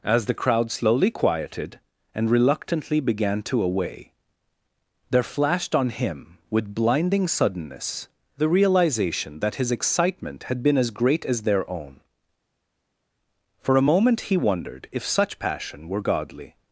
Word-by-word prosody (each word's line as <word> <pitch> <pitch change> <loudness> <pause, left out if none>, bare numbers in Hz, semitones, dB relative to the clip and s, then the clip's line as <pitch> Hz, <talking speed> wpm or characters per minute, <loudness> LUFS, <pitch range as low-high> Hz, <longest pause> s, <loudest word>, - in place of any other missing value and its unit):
As 115 +1 +2
the - - 0
crowd 115 -2 +1
slowly 120 - +3
quieted 80 - -2 0.4
and 110 +1 0
reluctantly 150 +5 +2
began 105 -5 -1
to 120 +1 0
away 90 0 -3 1.0
there 125 -1 +2
flashed 150 +5 0
on 130 -2 +2
him 90 - -6
with 110 -2 -1
blinding 165 - +2
suddenness 85 - -2 0.3
the 155 +2 +1
realization 160 - +2
that 105 +5 -2
his 125 -1 0
excitement 170 +9 0
had 125 -1 -5
been 145 -1 +4
as 125 -2 +2
great 125 +8 +1
as 120 -4 -1
their 100 -4 +1
own; 75 -7 -9 1.6
for 135 - +2
a 135 +2 +5
moment 210 +6 +3
he 190 - +4
wondered 90 - -2
if - - -6
such - - +1
passion 80 +4 -6
were 100 +2 -2
godly. 105 - -4
120 Hz, 140 wpm, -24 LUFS, 100-150 Hz, 1.6 s, a